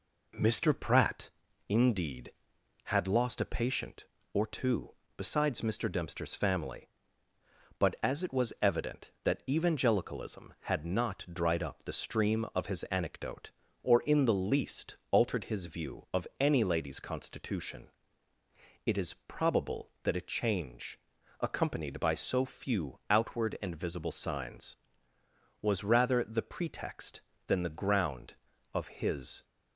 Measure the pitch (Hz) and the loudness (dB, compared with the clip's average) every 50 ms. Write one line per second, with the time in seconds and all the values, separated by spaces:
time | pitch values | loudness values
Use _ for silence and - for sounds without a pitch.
0 | _ _ _ _ _ _ - - - 107 - - - 160 139 - - - 117 131 | _ _ _ _ _ _ -4 2 2 4 4 4 2 2 0 0 2 4 6 6
1 | 113 - - - - - _ _ _ _ _ _ _ - 101 113 123 127 107 95 | 6 4 0 -6 -14 -16 _ _ _ _ _ _ _ 2 4 4 6 6 4 2
2 | 85 73 65 62 60 - _ _ _ _ _ _ _ _ _ _ _ - 104 101 | 0 -2 -4 -8 -12 -14 _ _ _ _ _ _ _ _ _ _ _ 0 0 0
3 | 95 98 98 117 123 120 - - 104 - - - 120 127 - - - - - - | 2 2 2 2 2 0 -2 -4 -2 -2 0 0 0 0 -2 -4 -6 -8 -12 -18
4 | - _ _ _ _ _ _ 101 110 - - - - 127 123 78 - - - _ | -20 _ _ _ _ _ _ 0 0 0 -4 -4 0 0 0 0 -2 -8 -18 _
5 | _ _ _ - 95 - - 151 147 151 117 - - 110 104 - - 107 87 90 | _ _ _ -4 -2 0 2 2 0 0 0 0 -2 -2 -2 0 -2 -2 0 -2
6 | 85 82 - - 80 - - - 104 98 92 87 78 65 60 55 - _ _ _ | -2 -2 -6 -8 -8 -8 -4 0 2 2 2 2 0 -4 -8 -10 -14 _ _ _
7 | _ _ _ _ _ _ _ _ _ _ _ _ - _ - _ 98 95 - - | _ _ _ _ _ _ _ _ _ _ _ _ -20 _ 0 _ 2 2 2 2
8 | - 117 143 156 180 - - 127 123 117 - _ 104 101 82 80 73 62 55 - | 0 0 0 0 -2 0 0 0 0 0 0 _ 2 4 4 2 -4 -4 -8 -10
9 | - - _ _ _ 95 92 - _ - 139 160 160 175 160 139 - 120 110 95 | -16 -20 _ _ _ 0 0 2 _ -2 0 2 2 2 2 4 4 4 4 2
10 | - - 76 65 60 57 - - - - - _ - - 95 78 76 85 92 110 | 0 -4 -8 -8 -6 -8 -10 -12 -14 -18 -20 _ -2 -2 -2 0 0 0 0 0
11 | 120 113 98 - - - 85 82 85 85 85 82 82 76 - _ - - 90 - | 0 -2 -4 -8 -12 -10 -2 0 2 2 2 2 -2 -4 -6 _ -4 -2 -2 -2
12 | - - - 113 104 107 110 113 110 - _ 92 90 - 98 - - - 95 92 | -2 0 0 2 2 4 2 0 -2 0 _ -2 -2 0 -2 -2 -2 -2 -2 -2
13 | 87 73 - - - 64 - - - - _ _ _ _ _ _ - 123 120 120 | -2 -4 -6 -6 -8 -8 -8 -10 -14 -18 _ _ _ _ _ _ 4 6 6 6
14 | - 147 151 151 139 120 104 95 95 101 135 143 95 - - - - - - _ | 6 4 4 4 6 4 4 2 2 2 2 0 0 -2 -6 -8 -10 -10 -14 _
15 | _ _ - 104 120 - - 120 - - 113 98 87 82 - 85 80 67 60 57 | _ _ 4 4 4 4 0 -4 -2 -2 -4 -4 -4 -6 -6 -6 -6 -6 -6 -10
16 | - _ - 92 90 - _ _ 135 147 151 131 107 92 87 82 73 - 82 - | -8 _ -2 -2 -2 -4 _ _ 2 4 4 4 4 4 2 0 0 -4 -8 -8
17 | - - 82 76 - - - - - - 101 90 - - - 62 57 - _ _ | -6 -6 -6 -6 -6 -10 -10 -12 -6 -4 -4 -4 -4 -6 -10 -12 -16 -18 _ _
18 | _ _ _ _ _ _ _ _ _ _ _ _ - - _ _ _ 117 98 101 | _ _ _ _ _ _ _ _ _ _ _ _ -20 -20 _ _ _ -2 0 0
19 | 90 - - _ _ - - - 160 165 135 98 71 71 64 52 - _ _ _ | -2 -4 -6 _ _ -16 -6 0 0 2 2 2 0 0 -6 -6 -8 _ _ _
20 | _ 101 85 90 - - - - - 117 107 92 78 64 62 55 - - - _ | _ -2 -2 0 -4 -4 -6 -2 0 2 2 0 -2 -6 -10 -12 -12 -14 -14 _
21 | _ _ _ _ _ _ _ _ - - - - 160 156 - 82 78 71 67 - | _ _ _ _ _ _ _ _ -4 -4 0 0 0 0 0 -4 -4 -4 -4 0
22 | 87 80 82 - - - - 127 131 - - - - 135 120 98 78 67 - - | 2 2 2 2 -2 0 0 0 0 -2 -6 -10 -2 0 0 0 0 -4 -8 -14
23 | _ _ 104 110 113 - - 120 113 107 - - - 92 82 78 90 85 85 85 | _ _ 2 2 2 0 -2 -2 -2 -2 -2 -4 -6 -6 -4 -4 -4 -4 -4 -2
24 | 78 82 - - - 85 76 71 64 58 53 - - - - _ _ _ _ _ | -4 -4 -4 -2 -2 -2 -2 -4 -4 -8 -8 -8 -8 -10 -10 _ _ _ _ _
25 | _ _ _ _ _ _ _ _ _ _ _ _ - 107 101 - 104 101 113 120 | _ _ _ _ _ _ _ _ _ _ _ _ 2 2 2 2 2 4 4 4
26 | 127 123 131 123 110 - 113 117 - _ - - 180 156 - - - - - - | 4 2 2 0 0 0 -4 -4 -4 _ -6 -6 -4 -4 -4 -8 -8 -10 -8 -8
27 | - - - - _ _ _ _ _ - 101 92 87 85 78 - 101 98 101 98 | -10 -10 -10 -12 _ _ _ _ _ 0 0 0 0 -4 -4 -2 0 2 2 2
28 | 90 76 67 62 57 - - _ _ _ _ _ _ _ - 92 85 - - - | 2 0 -2 -6 -12 -18 -20 _ _ _ _ _ _ _ -4 -4 -4 -4 -8 -2
29 | - 98 80 71 64 - - - - _ _ _ _ _ _ | -2 -2 0 -2 -4 -4 -6 -6 -8 _ _ _ _ _ _